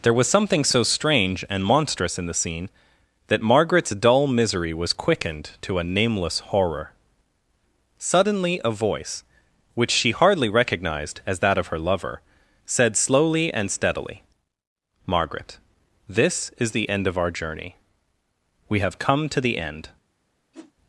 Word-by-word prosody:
There 115 -1 +5
was 125 +1 +3
something 195 -2 +3
so 125 -3 +4
strange 110 - +2
and 95 -1 -3
monstrous 130 - +1
in 90 - -6
the 85 - -7
scene 85 +3 -3 0.6
that 110 - +1
Margaret's 160 +8 +4
dull 120 +7 +4
misery 100 -10 0
was 85 +1 -1
quickened 85 - -3
to 100 - -4
a 85 - -1
nameless 95 -2 -1
horror. 95 -5 -3 1.0
Suddenly 180 -1 +1
a 115 - +1
voice, 105 - -4 0.5
which 120 0 +1
she 120 - +4
hardly 165 - +3
recognized 90 -10 -1
as 95 -2 -3
that 100 0 +3
of 90 - -4
her 85 -2 -6
lover, 90 +3 -4 0.4
said 115 -5 +2
slowly 160 +4 +3
and 105 -3 -3
steadily: - - -3 0.8
"Margaret, - - -4 0.5
this - - 0
is 120 -3 -2
the 110 -3 -2
end 100 -1 -1
of 95 -1 -2
our 85 -1 0
journey; 85 +1 -9 0.9
we 105 -1 0
have 95 -3 -3
come 145 +2 0
to 145 +1 -2
the 120 -6 0
end." 80 -1 -10
105 Hz, 145 wpm, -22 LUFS, 90-135 Hz, 1.0 s, There